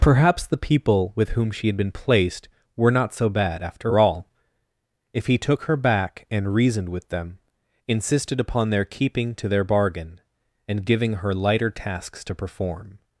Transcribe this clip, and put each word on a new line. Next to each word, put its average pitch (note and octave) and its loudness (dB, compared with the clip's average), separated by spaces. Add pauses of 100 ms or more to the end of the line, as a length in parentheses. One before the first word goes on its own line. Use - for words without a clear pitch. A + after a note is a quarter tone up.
Perhaps D3+ 4
the D3 -2
people G2+ 0
with A2 0
whom A2+ 0
she - -4
had G#2 0
been G2 0
placed - 0 (260)
were A#2 4
not B2 0
so A2+ 0
bad, G2 -2
after A2 -2
all; F2+ 2 (880)
if A#2 -2
he B2+ 4
took - 0
her D#3+ 0
back A2 0
and G2 -2
reasoned A2 2
with F2 -8
them, F2 -6 (500)
insisted B2+ -2
upon A2+ 0
their G2+ 2
keeping A#2+ -4
to - -6
their G2+ 2
bargain, F2 0 (480)
and G#2 -4
giving A#2 2
her G2 -2
lighter G#2+ 2
tasks - -8
to - -8
perform. F#2+ -8 (220)